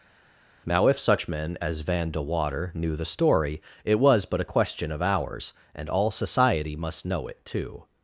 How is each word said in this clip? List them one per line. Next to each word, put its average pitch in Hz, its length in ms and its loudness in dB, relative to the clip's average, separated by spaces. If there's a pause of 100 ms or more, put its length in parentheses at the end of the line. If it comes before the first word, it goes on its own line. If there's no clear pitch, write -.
(680)
Now 90 200 4
if 135 120 4
such - 300 2
men 80 320 -4
as 80 200 -2
Van 85 300 0
De 78 100 -2
Water 76 520 -2
knew 82 220 -2
the 78 100 -4
story, 78 560 0 (240)
it 107 140 2
was 123 260 4
but 90 160 -2
a 87 40 -2
question - 460 -2
of 76 100 -4
hours, 85 520 -2 (220)
and 78 140 -8
all 101 220 2
society 80 640 2
must 80 300 -6
know 85 220 -2
it, - 180 -14
too. - 400 -6 (200)